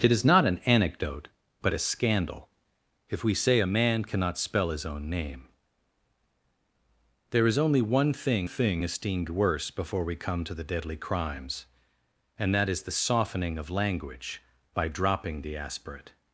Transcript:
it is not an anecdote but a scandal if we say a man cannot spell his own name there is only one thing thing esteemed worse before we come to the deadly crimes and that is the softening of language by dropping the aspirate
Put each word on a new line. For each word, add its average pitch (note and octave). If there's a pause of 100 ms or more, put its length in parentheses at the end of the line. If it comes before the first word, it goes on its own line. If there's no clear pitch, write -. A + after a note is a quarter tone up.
it A#2
is A#2
not A#2
an F2+
anecdote E2+ (340)
but F2
a -
scandal - (600)
if G2
we A2
say B2
a G2
man A2+
cannot F2+
spell F2+
his D2+
own D2
name D2 (1800)
there A#2
is A2+
only D3
one C3
thing G#2+
thing F2+
esteemed F2+
worse E2+
before F2+
we E2+
come F2
to E2
the D#2+
deadly D#2+
crimes D2 (680)
and G2
that G2+
is F2+
the -
softening F#2
of D2+
language F2 (320)
by E2
dropping E2+
the D2+
aspirate D2 (180)